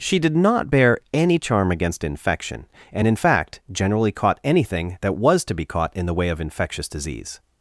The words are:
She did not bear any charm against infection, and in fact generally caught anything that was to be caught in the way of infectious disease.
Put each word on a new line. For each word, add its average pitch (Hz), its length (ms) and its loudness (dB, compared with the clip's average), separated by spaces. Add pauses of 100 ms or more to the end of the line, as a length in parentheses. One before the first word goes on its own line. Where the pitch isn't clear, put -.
She - 160 0
did 160 180 0
not 196 360 2
bear 127 300 4 (120)
any 170 260 2
charm 98 340 2
against 85 340 -2
infection, 73 640 -6 (260)
and 107 120 2
in 110 120 4
fact 117 460 0 (120)
generally 104 380 2
caught - 340 0
anything 95 560 0
that 95 160 -2
was 151 280 2
to - 100 -4
be 80 100 -4
caught 82 320 -2
in 90 80 -2
the 87 80 -2
way 87 160 0
of 80 100 -2
infectious - 480 -6
disease. 69 540 -10 (200)